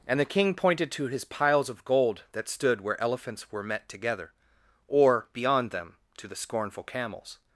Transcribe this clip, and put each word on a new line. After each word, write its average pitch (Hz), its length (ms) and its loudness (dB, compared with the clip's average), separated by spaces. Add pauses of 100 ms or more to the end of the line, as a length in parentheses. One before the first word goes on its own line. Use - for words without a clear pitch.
And 131 120 2
the 143 60 4
King 196 300 2
pointed 175 380 2
to 143 140 -4
his 123 180 -6
piles 147 440 2
of 113 160 -14
gold 131 460 2
that - 180 -8
stood 123 320 0
where 104 180 -2
elephants 117 520 -4
were 104 120 -6
met 107 240 -6
together, 101 460 -6 (540)
or 135 460 6
beyond 123 380 0
them 85 260 -8 (200)
to - 100 -14
the 95 80 -12
scornful 104 480 -6
camels. - 560 -10 (160)